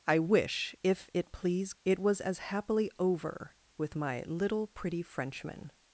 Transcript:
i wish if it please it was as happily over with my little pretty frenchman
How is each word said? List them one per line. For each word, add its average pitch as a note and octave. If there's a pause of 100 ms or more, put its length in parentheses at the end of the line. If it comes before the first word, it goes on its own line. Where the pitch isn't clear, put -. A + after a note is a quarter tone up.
i D#3+
wish E3
if F#3+
it -
please F#3 (100)
it F#3+
was G3+
as F#3
happily G#3+
over E3+ (220)
with D3+
my C#3
little G3+
pretty F3
frenchman C#3+ (220)